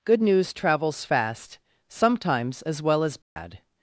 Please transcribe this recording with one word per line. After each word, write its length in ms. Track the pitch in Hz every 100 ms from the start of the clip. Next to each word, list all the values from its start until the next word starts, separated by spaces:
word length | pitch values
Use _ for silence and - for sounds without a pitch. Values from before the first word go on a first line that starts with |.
Good 180 | - 220
news 300 | 214 190 180
travels 540 | - 180 156 156 147
fast, 560 | - 139 110 113 - - _ _ _
sometimes, 720 | - 226 240 180 127 120 131
as 200 | 156 151
well 220 | 156 151
as 140 | 156 -
bad. 420 | _ - 85 95 _ _